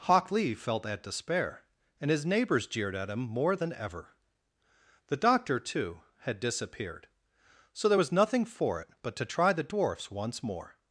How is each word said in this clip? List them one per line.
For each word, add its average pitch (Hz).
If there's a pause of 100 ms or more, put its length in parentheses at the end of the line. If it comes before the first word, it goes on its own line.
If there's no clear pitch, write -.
Hok 185
Lee 196
felt 113
at 104
despair, 131 (380)
and 143
his 151
neighbors 180
jeered 101
at 98
him 107
more 131
than 165
ever. 95 (1000)
The 143
doctor, 226
too, 87 (200)
had 110
disappeared, 104 (640)
so -
there 208
was 180
nothing 220
for 95
it 80 (120)
but 120
to -
try 180
the 160
dwarfs 147
once 104
more. 95 (140)